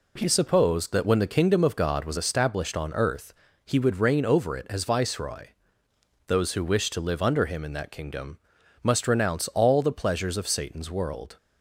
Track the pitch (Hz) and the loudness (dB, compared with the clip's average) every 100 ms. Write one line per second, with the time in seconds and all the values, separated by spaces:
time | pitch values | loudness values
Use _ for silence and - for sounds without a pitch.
0 | _ - 180 - 160 185 92 85 - 101 | _ -4 0 2 4 4 4 2 0 0
1 | 98 110 98 - 180 185 160 - 82 71 | 4 4 4 2 4 4 2 2 0 0
2 | 76 82 - 131 127 98 82 - 78 - | -2 -4 -2 0 0 0 -4 -4 -4 -2
3 | 107 64 - - _ _ - 139 127 92 | -2 -2 -14 -20 _ _ -2 2 2 2
4 | 113 147 113 156 85 65 - 95 95 120 | 2 2 2 2 0 -8 -6 -6 -2 0
5 | 123 - 71 58 - _ _ _ _ _ | 0 -4 -8 -10 -16 _ _ _ _ _
6 | _ _ - 92 90 104 85 104 - - | _ _ 0 0 0 -2 0 0 0 -4
7 | 85 85 104 147 85 85 76 73 71 - | -4 0 0 0 -2 -4 -6 -8 -10 -12
8 | 73 69 69 73 _ _ _ _ 120 120 | -10 -10 -10 -14 _ _ _ _ 0 0
9 | - 117 104 82 - - 117 139 143 123 | 2 2 2 -2 -4 4 4 4 2 -2
10 | 104 87 92 92 - - 71 82 80 92 | -2 -2 -2 -4 -4 -6 -6 -10 -8 -6
11 | 82 62 58 - _ _ | -6 -6 -12 -20 _ _